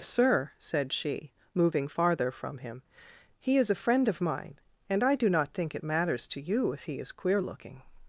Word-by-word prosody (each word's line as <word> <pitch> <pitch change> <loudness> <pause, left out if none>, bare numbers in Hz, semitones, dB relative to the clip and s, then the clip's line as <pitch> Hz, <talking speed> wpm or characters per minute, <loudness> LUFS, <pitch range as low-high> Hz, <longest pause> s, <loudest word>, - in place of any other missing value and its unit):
"Sir," 240 - +3
said 140 -4 -2
she, 150 -1 -3 0.2
moving 170 -5 +2
farther 170 -4 +1
from 140 +2 -9
him, 125 0 -11 0.6
"he 265 +1 +2
is 255 -5 +4
a 205 - +4
friend 245 +6 +3
of 210 - +1
mine, 155 -4 -3 0.3
and 195 +3 +2
I 270 +2 +5
do 240 -6 +3
not 155 -5 +2
think 175 -6 -4
it - - -7
matters 155 -4 0
to 140 - -5
you 200 - 0
if - - -10
he - - -6
is - - -3
queer 195 +1 +1
looking." 130 -7 -10
170 Hz, 200 wpm, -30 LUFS, 140-205 Hz, 0.6 s, I